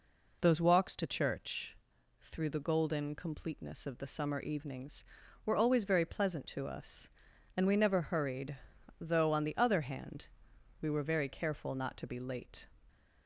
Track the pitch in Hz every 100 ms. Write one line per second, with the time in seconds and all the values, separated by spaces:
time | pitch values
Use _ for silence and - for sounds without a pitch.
0 | _ _ _ _ 175 160 170 175 190 -
1 | 165 - 139 92 - - - - _ _
2 | _ _ - - 156 151 143 160 156 151
3 | 147 147 165 151 165 156 147 147 143 123
4 | 135 - 147 143 - 151 147 131 139 -
5 | - - - - - 190 233 254 202 185
6 | 165 - 196 165 - - 135 135 - -
7 | - _ - - - - 190 208 214 185
8 | 160 165 143 131 135 139 - - - -
9 | 160 165 156 151 151 - 240 190 131 131
10 | 127 135 - - - - - - 156 151
11 | 143 160 139 - 160 147 135 131 131 -
12 | 135 123 127 127 - - - - - _
13 | _ _